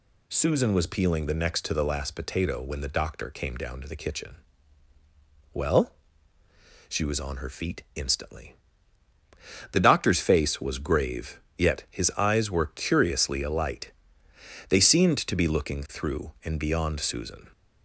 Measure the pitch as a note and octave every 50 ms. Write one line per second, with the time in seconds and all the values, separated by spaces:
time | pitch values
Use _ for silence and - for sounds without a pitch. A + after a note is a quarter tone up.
0 | _ _ _ _ _ _ - - - E3+ D#3 C#3 B2+ A2 G2+ F#2 E2 - - -
1 | F#2 F2+ E2 D#2+ D2+ C#2+ D#2 E2 E2 D#2+ - - - - D#2+ D2+ D2 D2 D2 D2
2 | C#2+ - - - D2+ - - F#2+ F#2+ D#2 B1+ B1 C2 C#2 D2 C#2+ C#2+ C#2 D2+ E2+
3 | D2+ - - - - - - - - C2+ A#1+ B1+ - A#1+ B1+ C2+ C2+ C#2 - -
4 | - - - - - - - - - _ _ _ _ _ _ _ _ _ _ _
5 | _ _ _ _ _ _ _ - _ _ _ - C#2+ C#2+ F2 D3 A#3+ - _ _
6 | _ _ _ _ _ _ _ _ _ _ _ _ - - - - - _ - -
7 | D#2+ D2 C#2+ - C2+ C#2 C#2 C2 C#2+ C2+ - - D#2 E2 - - - _ _ -
8 | C#2 C2 - - - - A1+ - - - - _ _ _ _ _ _ _ _ _
9 | _ _ _ _ _ _ - - - - - - - - - F#2 F#2 A#2 D3 F3
10 | - A#2 F2 - - - F#2+ E2 D2+ C#2+ - - - C#2 C2+ C2 C#2+ - E2+ D2+
11 | C2+ B1 B1 A#1+ G#1 - - - _ _ _ - F2 E2 C#2 - - _ - -
12 | F2+ - - - G2+ G#2 G#2+ A2+ G#2+ G#2 F#2 E2 D#2 - _ - - - E3 D#3
13 | G#2+ - C2+ - - - C#2+ C#2 C#2 D2 D#2 E2 D#2 C#2 A#1+ - - - _ _
14 | _ _ _ _ _ - _ - - - - - - - F#2 G2 G2 - - E3
15 | F#3 F3+ D3 - - - - F2+ F2 D2+ D#2 D2 - - C#2+ C#2+ C#2 - - -
16 | - D2+ C2 - - D2+ - - - E2+ D#2 D2+ D#2 D2+ D#2+ E2 D#2+ D#2 D#2 D2
17 | - - - A#1+ A1 - - - - - _ _ _ _ _ _